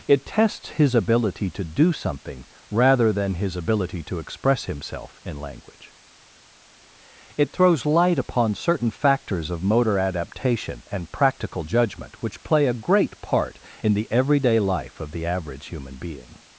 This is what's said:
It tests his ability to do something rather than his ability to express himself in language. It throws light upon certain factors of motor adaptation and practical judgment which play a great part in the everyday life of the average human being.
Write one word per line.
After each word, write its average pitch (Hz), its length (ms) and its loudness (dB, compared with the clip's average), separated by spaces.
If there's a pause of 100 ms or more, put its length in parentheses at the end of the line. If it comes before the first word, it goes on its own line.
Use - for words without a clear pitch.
It 139 180 4
tests - 440 -2
his 139 260 2
ability 110 560 2
to - 120 -6
do 110 280 2
something 71 540 -6 (240)
rather 120 440 4
than 98 220 0
his 90 200 -2
ability 87 480 -2
to 87 160 -6
express - 460 -2
himself 71 580 -10
in 82 140 -8
language. 69 560 -14 (1400)
It 147 160 0
throws 180 320 4
light 165 340 4
upon 113 360 0
certain 143 360 0
factors 101 580 0
of 85 140 -4
motor 107 340 2
adaptation 92 920 -2
and 90 200 -6
practical - 520 -2
judgment 107 600 -2
which - 220 -8
play 151 240 2
a 123 60 0
great 165 480 0
part - 380 -2 (240)
in 107 100 4
the 104 180 0
everyday 131 480 2
life 95 420 -2
of 80 100 -6
the 82 140 -4
average 80 420 -4
human 65 300 -10
being. 67 440 -12 (180)